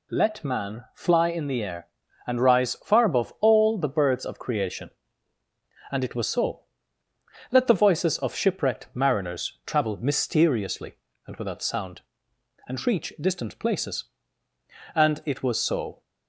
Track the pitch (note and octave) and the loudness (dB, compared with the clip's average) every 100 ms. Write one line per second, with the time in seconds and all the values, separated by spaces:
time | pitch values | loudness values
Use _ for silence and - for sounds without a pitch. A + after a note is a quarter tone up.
0 | _ B2 A3 - C#3 A#2+ G2+ A2 - _ | _ 0 0 -2 -4 -4 -4 -8 -14 _
1 | - E3+ E3+ E3+ C#3+ B2+ G2+ F2 - _ | 2 4 2 -2 -2 -2 -2 -6 -12 _
2 | _ _ - A#2+ B2+ B2+ B2+ - - A3 | _ _ -6 2 4 4 2 -6 2 4
3 | A3+ C3 A#2 - A3 A3 A3 A3 D3 D3 | 4 2 -2 2 4 6 4 0 -2 2
4 | C#3+ B2+ B2 - - A2 F#2+ - F2 _ | 2 2 -4 -8 -4 -2 -2 -4 -14 _
5 | _ _ _ _ _ _ _ _ - C3+ | _ _ _ _ _ _ _ _ -6 -4
6 | B2+ B2 A2 - G3+ - _ _ _ _ | -2 -2 -2 -2 -2 -4 _ _ _ _
7 | _ _ _ - - B3+ B3+ G3+ G#3 E3 | _ _ _ -20 2 2 4 4 4 4
8 | D#3+ - C3 - G3 F#3 C3+ A2+ - B2 | 0 -2 -6 0 0 2 -2 -2 -10 -2
9 | C#3 A2 F2+ F2 - _ - D3+ A2+ F#2+ | 0 0 -2 -6 -8 _ -4 -2 -2 -2
10 | A#2+ - - D3+ E3 A#2+ F#2+ - F#2+ _ | -2 -2 0 2 4 2 -2 -6 -10 _
11 | _ _ - G2+ G2+ F2+ - A2+ F#2 - | _ _ -14 -8 -6 -6 -4 -4 -6 -12
12 | _ _ _ _ _ _ - C3 - F#3+ | _ _ _ _ _ _ -10 -4 0 -2
13 | - - D#3 - A2+ - A#3 G#3+ - - | -4 -4 -4 -4 -8 -4 -4 -4 -6 -8
14 | - _ _ _ _ _ _ - - E3 | -12 _ _ _ _ _ _ -20 -8 2
15 | D#3 D3 - C3 B2+ A2+ - F#2+ D#2 - | 2 2 -4 -2 -2 -2 -2 -4 -4 -10
16 | _ _ | _ _